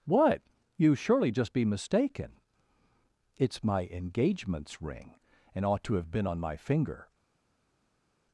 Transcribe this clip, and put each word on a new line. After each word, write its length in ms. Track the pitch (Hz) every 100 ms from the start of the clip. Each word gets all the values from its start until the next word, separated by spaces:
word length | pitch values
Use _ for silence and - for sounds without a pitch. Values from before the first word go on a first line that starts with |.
"What! 360 | - 208 311 - _ _ _ -
You 180 | 156
surely 360 | 135 - 262 165
just 220 | 113 113
be 120 | 131
mistaken." 720 | 110 101 - 196 277 - 69 - _ _ _ _ _ _ _ _ _ -
"It's 260 | 131 -
my 240 | 107 98 90
engagements 920 | 90 90 113 151 92 98 80 73 -
ring 380 | 78 60 - - _ _ _
and 120 | 92
ought 180 | 101 101
to 100 | -
have 160 | 101 82
been 160 | 107
on 140 | 98 85
my 180 | 80 78
finger." 520 | - 151 139 - - _ _ _ _ _ _ _ _ _ _ _ _